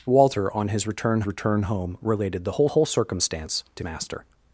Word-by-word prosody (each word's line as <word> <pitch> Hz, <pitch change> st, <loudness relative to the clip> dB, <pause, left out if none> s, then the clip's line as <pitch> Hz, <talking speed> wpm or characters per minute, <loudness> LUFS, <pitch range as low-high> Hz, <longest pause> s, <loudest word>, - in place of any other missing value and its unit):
Walter 130 Hz, -6 st, +5 dB
on 105 Hz, -1 st, -1 dB
his 105 Hz, 0 st, -1 dB
return 110 Hz, +1 st, 0 dB
return 105 Hz, +1 st, 0 dB
home 95 Hz, -3 st, -4 dB
related 100 Hz, -4 st, -1 dB
the -, -, -3 dB
whole 145 Hz, 0 st, +3 dB
whole 155 Hz, +2 st, +4 dB
circumstance 90 Hz, -, 0 dB
to -, -, -9 dB
master. -, -, -8 dB
105 Hz, 170 wpm, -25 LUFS, 95-120 Hz, -, Walter